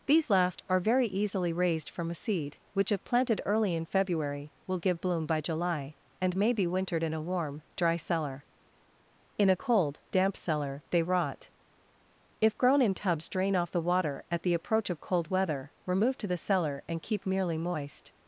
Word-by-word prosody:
These 305 0 +5
last 185 -3 +3
are 185 0 +3
very 235 +6 +3
easily 190 -3 -1
raised 165 -3 0
from 170 -1 -4
a 170 - -4
seed, 160 -6 -2 0.2
which, 195 0 +1
if 200 - 0
planted 245 -3 +2
early 205 -3 +2
in 165 0 -2
February, 155 -6 -1 0.2
will 185 -1 -1
give 175 -1 0
bloom 175 -3 0
by 155 0 0
July, 155 -3 -2 0.2
and 185 -1 0
may 210 +5 +3
be 200 -6 +1
wintered 180 -2 -1
in 160 -1 -1
a 160 - -3
warm, 155 -3 -3
dry 170 -1 +3
cellar. 150 -4 -3 0.9
In 205 -2 +5
a 190 - +6
cold, 185 - +1
damp 190 +1 +3
cellar 145 -3 -2
they 170 -2 +4
rot. 175 -5 -1 0.9
If 220 -1 +4
grown 265 +3 +5
in 215 -6 +4
tubs 175 -5 -1
drain 190 +1 0
off 175 -2 0
the 175 - 0
water 175 -4 0
at 170 -1 -1
the 180 - +2
approach 220 +6 0
of 175 -4 -4
cold 170 -3 -1
weather, 155 -7 -1
remove 205 +8 +2
to 210 - -3
the 180 -1 0
cellar 160 -6 0
and 165 -1 -3
keep 210 0 -3
merely 190 -3 0
moist. 160 -4 -5
180 Hz, 190 wpm, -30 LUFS, 160-195 Hz, 0.9 s, a